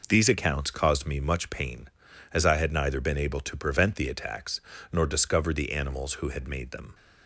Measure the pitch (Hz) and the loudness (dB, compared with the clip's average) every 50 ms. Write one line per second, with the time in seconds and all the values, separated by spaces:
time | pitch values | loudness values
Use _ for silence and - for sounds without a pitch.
0 | - - 104 110 107 123 110 - - 82 69 69 71 - - - - 78 73 73 | 2 4 4 6 6 6 2 2 2 0 0 0 -2 -4 -2 2 4 4 4 2
1 | - 76 71 69 69 76 85 85 - - - - 71 60 60 62 - - _ _ | 0 -4 -4 -2 0 0 0 0 -2 -6 -6 -6 -6 -6 -6 -12 -14 -18 _ _
2 | _ - - - - - - 87 82 87 78 78 82 78 78 76 71 71 67 69 | _ -20 -20 -20 -20 -2 0 4 6 6 6 6 2 0 0 0 0 0 0 0
3 | 65 73 71 71 71 69 67 69 - - - - - 76 67 87 92 104 107 - | -2 -2 0 0 -2 -2 -2 -4 -6 -6 -10 -4 -4 0 2 4 2 2 2 -2
4 | 73 62 - - - 55 53 - - - - - _ - - - - - - 85 | -4 -4 -4 -8 -8 -8 -8 -8 -8 -8 -10 -10 _ -16 -18 -18 -12 -2 0 0
5 | 80 71 73 73 - - - 82 76 82 76 71 71 - - 76 69 69 67 65 | 2 2 2 0 0 2 2 2 2 2 0 0 -2 -2 -2 -2 -2 -2 -4 -6
6 | 67 69 - - 76 71 65 71 64 65 67 65 62 62 - - 57 55 - _ | -6 -6 -6 -4 -4 -4 -4 -6 -6 -6 -8 -8 -8 -8 -10 -12 -12 -14 -18 _
7 | - - - - - | -20 -20 -20 -20 -20